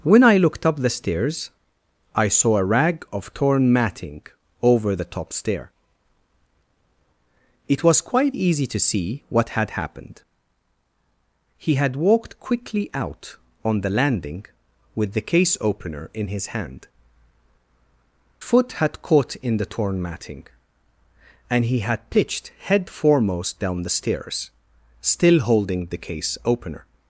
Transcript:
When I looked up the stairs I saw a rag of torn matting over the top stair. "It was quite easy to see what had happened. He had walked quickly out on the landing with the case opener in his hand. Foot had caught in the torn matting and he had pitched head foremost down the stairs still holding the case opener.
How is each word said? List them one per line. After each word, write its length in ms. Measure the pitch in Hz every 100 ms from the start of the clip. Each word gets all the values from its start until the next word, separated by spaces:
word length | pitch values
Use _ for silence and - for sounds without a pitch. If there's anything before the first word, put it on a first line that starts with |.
When 200 | 147 220
I 140 | 254 202
looked 280 | 170 -
up 120 | 160 151
the 120 | 123
stairs 600 | - 101 85 127 165 - _ _ _ _ _ _
I 120 | - 107
saw 300 | - 117 107
a 60 |
rag 420 | 95 113 160 160 -
of 180 | 101 -
torn 360 | - 139 135 127
matting 520 | 123 113 - 78 76 - _ _ _
over 360 | 120 120 107
the 100 | 92
top 260 | 87 - 80
stair. 400 | - - 92 - _ _ _ _ _ _ _ _ _ _ _ _ _ _ _ _ _ _ _ -
"It 160 | -
was 260 | 165 160 -
quite 240 | 247 285
easy 320 | 240 185 151
to 140 | 131 104
see 440 | - 104 87 143 _
what 200 | 110 113
had 280 | - 107 -
happened. 420 | 80 - - - _ _ _ _ _ _ _ _ _ _ _ _ _
He 200 | _ -
had 200 | 135 139
walked 440 | 131 175 226 - -
quickly 500 | - 240 - 208 202
out 420 | - 90 - - - _ _
on 180 | 110 107
the 100 | 95
landing 560 | 104 143 110 73 82 - _ _ _ _
with 180 | - 104
the 140 | 104 -
case 280 | 170 185 -
opener 480 | 110 - 85 73 78
in 140 | 110 101
his 180 | 101 -
hand. 400 | 113 76 65 - _ _ _ _ _ _ _ _ _ _ _ _ _ _ _
Foot 320 | - 247 247 -
had 220 | 151 -
caught 340 | - 151 131 -
in 220 | 127 110
the 140 | 101
torn 300 | - 101 95
matting 460 | 87 82 - 69 - _ _ _ _ _ _ _ - _ _
and 160 | 123 117
he 140 | 123
had 300 | 101 113 _
pitched 440 | 220 - - - _
head 320 | - 196 180
foremost 680 | - 151 147 104 90 90 -
down 240 | 95 90
the 140 | 87 -
stairs 560 | - 85 - - - _ _ _ _ _
still 380 | - - 170 170
holding 480 | 110 110 98 90 85
the 140 | 85
case 360 | - 80 - - -
opener. 400 | 120 87 - _ _